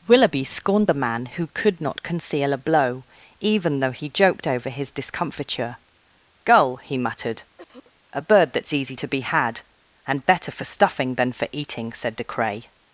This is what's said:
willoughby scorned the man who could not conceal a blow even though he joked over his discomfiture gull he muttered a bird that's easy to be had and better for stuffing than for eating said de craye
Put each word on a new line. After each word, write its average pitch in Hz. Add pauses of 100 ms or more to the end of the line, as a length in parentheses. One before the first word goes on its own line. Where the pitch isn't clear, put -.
willoughby 220
scorned 202
the 170
man 120
who 165
could 190
not -
conceal 143
a 131
blow 131 (380)
even 175
though 131
he -
joked -
over 131
his 131
discomfiture - (720)
gull 143
he -
muttered 117 (680)
a 139
bird 160
that's -
easy 139
to 143
be 135
had 123 (460)
and 139
better 180
for -
stuffing 131
than 123
for -
eating 120
said 117
de 117
craye 110 (280)